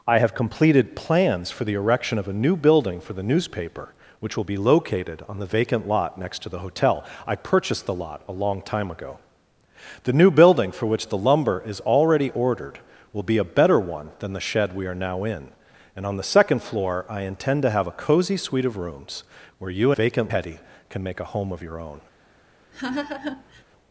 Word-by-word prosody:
I 115 -1 +5
have 115 -1 +2
completed 130 0 +3
plans 165 - +1
for - - -6
the 105 -3 -3
erection 115 +3 +1
of 100 - -4
a 100 - -6
new 135 - +2
building 150 - +4
for 110 - -11
the 95 -2 -9
newspaper, 130 - -3 0.3
which - - -7
will - - -2
be 100 - -5
located 100 - +1
on 100 -1 -10
the 100 - -6
vacant 110 +2 -1
lot 105 +1 -1
next - - -9
to - - -9
the - - -9
hotel. - - 0 0.2
I - - -1
purchased - - -1
the - - -3
lot - - -9
a - - -10
long 100 0 -3
time 100 0 -4
ago. 85 - -13 0.8
The 125 - -1
new 175 +7 +8
building, 175 +3 +8
for 120 - -6
which 110 0 -2
the 105 - -2
lumber 140 +9 +2
is 105 -3 -8
already 150 -2 +3
ordered, 120 - -3 0.3
will 105 - -6
be 110 +4 +1
a 105 - +2
better 85 -3 +5
one 80 -4 -7
than 100 -2 -8
the 95 - -7
shed 100 -3 -1
we 95 -1 -6
are 90 - -6
now 95 +1 -5
in, 105 - -6 0.5
and 95 - -10
on 100 0 -4
the 95 - -7
second 135 - +4
floor 95 -4 -4
I 105 -3 -7
intend 100 +9 -2
to 130 - +4
have 100 -4 0
a 85 - -11
cozy 180 +6 +2
suite 130 -6 -2
of 120 -5 -3
rooms 85 -6 -10 0.4
where 95 0 -9
you 110 +9 +2
vacant 115 -3 0
Hetty 90 -6 -5 0.3
can 95 - -8
make 95 -1 -8
a - - -7
home 100 -3 -5
of 90 - -12
your 80 -1 -12
own. 75 -3 -14
105 Hz, 205 wpm, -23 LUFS, 95-130 Hz, 0.8 s, new